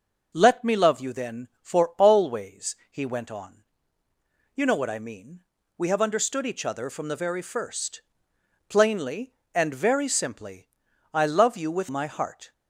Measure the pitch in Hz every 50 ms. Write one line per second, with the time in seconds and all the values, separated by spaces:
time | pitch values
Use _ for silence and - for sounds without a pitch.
0 | _ _ _ _ _ _ _ 160 190 240 247 - - 226 226 202 180 165 143 -
1 | 135 131 120 131 123 120 113 120 127 _ _ _ _ - - 175 170 170 - -
2 | 196 208 214 208 185 139 117 107 98 98 98 101 - - - _ _ _ _ 147
3 | 139 127 123 120 117 - 113 101 95 92 95 98 _ _ _ _ _ _ _ _
4 | _ _ _ _ _ _ _ _ _ _ _ - 285 262 226 151 131 110 110 110
5 | 110 117 110 92 98 131 175 180 _ _ _ _ _ _ _ - 175 175 196 202
6 | 220 220 208 214 - - - 269 269 254 - - - 123 110 117 120 135 - -
7 | 156 151 147 139 175 175 175 180 175 - - 240 180 - - - - - - -
8 | _ _ _ _ _ _ _ _ _ _ _ _ _ _ - 202 214 220 220 190
9 | 147 123 143 196 262 _ _ _ _ _ _ 175 165 156 139 127 156 220 262 285
10 | 285 254 - - 165 135 107 - 107 101 95 92 _ _ _ _ _ _ _ _
11 | _ _ - 156 156 151 151 180 226 247 233 196 160 156 165 185 185 - 135 139
12 | 147 151 - - 139 - - _ - - _ _ _